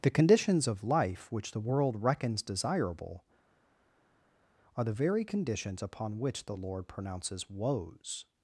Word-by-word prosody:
The 140 - +6
conditions 180 - +7
of 105 -4 -2
life 90 -1 +1
which 110 -1 -5
the 110 - -4
world 130 -1 +1
reckons 125 -4 +1
desirable, 90 -3 -2 1.5
are 120 - 0
the 115 -1 -2
very 170 - +2
conditions 115 - -3
upon 105 +2 -6
which 135 0 -3
the 105 - -6
Lord 95 -1 -7
pronounces 95 0 -6
"woes." 100 -3 -4
110 Hz, 135 wpm, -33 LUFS, 95-140 Hz, 1.5 s, conditions